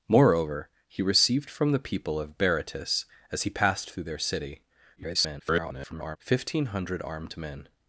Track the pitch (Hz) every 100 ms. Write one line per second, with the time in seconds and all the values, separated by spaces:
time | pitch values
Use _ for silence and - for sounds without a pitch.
0 | - 113 135 85 78 73 - _ _ -
1 | 95 98 - 131 143 - 147 135 - 95
2 | - 78 76 - 95 80 - 71 78 -
3 | - _ _ 90 101 - 101 95 - -
4 | 82 76 - 85 71 69 _ _ _ _
5 | - 87 80 73 - 82 80 65 - 80
6 | 78 78 - 127 - 160 139 98 87 90
7 | 69 78 80 - 78 71 - _